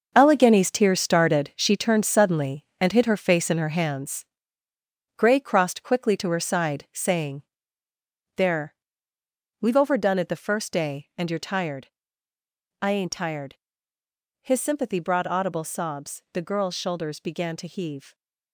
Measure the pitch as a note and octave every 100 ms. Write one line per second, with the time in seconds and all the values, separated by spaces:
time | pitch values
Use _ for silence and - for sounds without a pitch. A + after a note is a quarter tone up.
0 | _ A#3+ C#4+ D4 A#3+ G#3 F3+ - G3 F#3
1 | - F3 E3 D3+ C#3+ - - G3+ - A3
2 | G3 - G3+ E3 C3+ C#3+ _ _ F#3 G#3
3 | A#3+ G3+ - F3 - E3 D#3 D#3+ D#3+ C3+
4 | C#3 - _ _ _ _ _ _ _ _
5 | _ - A3 C4+ - G3+ F3+ - - B3+
6 | - G3 F3+ E3+ - F3+ D#3+ C#3+ - -
7 | - F3 D3 C#3 _ _ _ _ _ _
8 | _ _ _ - F#3 D#3+ D3+ _ _ _
9 | _ _ _ _ _ _ A3 B3+ C#4 B3
10 | G3 F#3 E3+ E3 - G#3 - F3+ D3+ C#3
11 | - - E3+ E3 - F#3+ E3+ C#3 - _
12 | _ _ _ _ _ _ _ _ G3+ G3+
13 | F3 - E3+ D3+ C#3 _ _ _ _ _
14 | _ _ _ _ - B3+ - D4 B3 F#3
15 | E3 F3+ F3+ F3+ F#3+ E3 D#3+ - E3+ C#3+
16 | C#3+ - _ F3+ E3 G3+ F#3 - F#3+ F3
17 | D#3 D3+ F3 D#3 E3+ E3 E3+ - E3 C#3
18 | - _ _ _ _